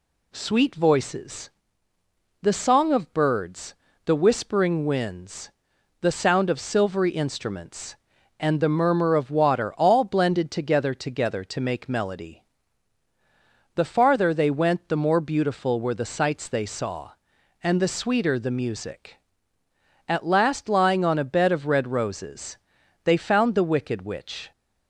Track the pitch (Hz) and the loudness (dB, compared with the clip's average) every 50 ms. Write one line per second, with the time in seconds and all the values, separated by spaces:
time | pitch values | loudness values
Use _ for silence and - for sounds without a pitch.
0 | _ _ _ _ _ _ - - - - 208 233 277 277 - 156 165 160 151 135 | _ _ _ _ _ _ -16 -14 -6 -2 2 2 2 0 0 2 4 4 4 4
1 | - - - - - - - - - - _ _ _ _ _ _ _ _ _ _ | 2 -4 -12 -12 -12 -14 -16 -16 -16 -18 _ _ _ _ _ _ _ _ _ _
2 | _ _ _ _ _ _ _ _ - 202 202 - - 247 247 269 311 320 294 240 | _ _ _ _ _ _ _ _ 0 0 0 2 2 4 4 4 4 2 0 0
3 | 165 _ _ 156 151 139 123 107 90 87 92 - - - - _ _ _ _ _ | 0 _ _ 0 2 2 2 -2 -4 -8 -12 -16 -18 -18 -20 _ _ _ _ _
4 | _ - 165 147 165 214 240 - - _ 214 202 190 175 170 160 147 147 143 131 | _ 0 0 4 4 4 4 2 -6 _ 0 0 2 2 0 0 0 0 0 -2
5 | 120 104 90 90 90 - - - - - _ _ _ _ _ _ _ _ _ _ | -2 -4 -8 -12 -16 -16 -16 -18 -18 -18 _ _ _ _ _ _ _ _ _ _
6 | - 175 - - - 185 175 190 196 180 156 131 - - - 208 208 202 180 196 | -2 -2 -2 2 0 2 2 4 2 0 -2 -4 -6 -2 2 2 2 2 2 0
7 | 185 180 - 160 151 135 - - - 113 98 87 85 76 - - - - - _ | -2 0 0 -2 -4 -4 -4 -6 -8 -6 -8 -8 -10 -14 -16 -16 -16 -16 -18 _
8 | _ _ _ _ _ _ _ _ 156 156 156 147 160 156 151 165 165 170 175 170 | _ _ _ _ _ _ _ _ -2 0 0 2 2 2 2 2 2 2 2 2
9 | 170 165 160 151 135 123 147 156 151 147 131 120 113 101 - - 156 180 220 254 | 2 2 2 2 0 0 0 2 4 4 4 2 -2 -4 -2 2 4 4 4 4
10 | 254 196 - 190 180 180 180 175 165 156 - 185 151 139 151 143 123 135 131 _ | 2 0 0 2 2 2 2 0 -2 -2 -6 -8 -2 0 0 2 2 -2 -4 _
11 | - 147 123 131 120 110 98 98 95 _ - 143 127 127 123 117 - - 127 117 | -8 -8 -2 -2 -2 -2 -2 -6 -8 _ -6 -4 -2 -2 -4 -4 -6 -6 -4 -4
12 | 104 95 95 87 85 82 80 _ _ _ _ _ _ _ _ _ _ _ _ _ | -4 -4 -6 -10 -12 -16 -16 _ _ _ _ _ _ _ _ _ _ _ _ _
13 | _ _ _ _ _ _ _ _ _ _ _ _ _ _ _ 175 165 - - 233 | _ _ _ _ _ _ _ _ _ _ _ _ _ _ _ -4 -4 0 2 4
14 | 240 277 285 214 196 170 165 156 151 147 143 139 165 170 175 180 _ _ 160 151 | 4 4 4 4 2 2 2 2 2 0 2 2 2 0 0 -2 _ _ -2 0
15 | 151 151 160 170 156 147 156 151 151 143 135 - - 131 123 117 113 123 120 98 | 2 2 2 2 0 0 0 0 0 0 -4 -2 -2 0 0 0 0 -4 -4 -4
16 | 117 - - - 151 151 151 - - - - 113 107 101 - - 127 107 90 78 | -6 -8 -2 -2 -2 -2 -2 -6 -8 -6 -4 -4 -4 -6 -6 -8 -6 -6 -6 -10
17 | 71 - - _ _ _ _ _ _ _ _ _ - 175 180 180 190 180 - - | -12 -16 -20 _ _ _ _ _ _ _ _ _ -2 0 0 2 0 -2 -2 -6
18 | - 233 254 247 190 165 131 123 110 127 123 127 123 120 110 - - - - _ | -4 -2 -2 0 0 0 0 0 -2 -4 -2 -2 -2 -4 -6 -6 -10 -14 -14 _
19 | _ - - _ _ _ _ _ _ _ _ _ _ _ _ _ _ _ _ _ | _ -20 -20 _ _ _ _ _ _ _ _ _ _ _ _ _ _ _ _ _
20 | _ - 165 165 - 165 185 196 214 262 285 - _ - 208 190 185 185 190 190 | _ -4 -4 -4 0 2 2 4 4 2 0 -4 _ 0 2 4 4 4 2 2
21 | 180 170 160 151 143 131 - 175 180 185 180 151 139 147 147 139 127 123 127 123 | 2 0 0 0 -2 0 0 2 2 2 2 0 0 0 0 0 0 0 -2 -2
22 | 113 104 95 - - 73 71 - - - - _ _ _ _ _ _ _ _ _ | -2 -2 -4 -8 -12 -14 -14 -16 -16 -18 -18 _ _ _ _ _ _ _ _ _
23 | _ 170 170 165 - - 208 202 226 240 196 208 180 160 160 139 - - 123 98 | _ 2 2 2 2 2 2 2 2 2 2 0 0 2 0 -2 0 -4 -6 -6
24 | 92 104 98 69 - - - - - - _ _ _ _ _ _ _ | -6 -10 -10 -10 -10 -14 -14 -14 -16 -18 _ _ _ _ _ _ _